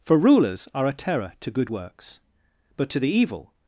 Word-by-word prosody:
For 160 Hz, -, +5 dB
rulers 155 Hz, -, +5 dB
are 135 Hz, 0 st, 0 dB
a 140 Hz, -, -1 dB
terror 140 Hz, -, -4 dB
to -, -, -8 dB
good 130 Hz, -2 st, -2 dB
works, 105 Hz, -6 st, -11 dB, 0.6 s
but 140 Hz, -, -2 dB
to 145 Hz, -, -1 dB
the 135 Hz, -, 0 dB
evil." 235 Hz, +1 st, 0 dB
135 Hz, 195 wpm, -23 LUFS, 115-160 Hz, 0.6 s, For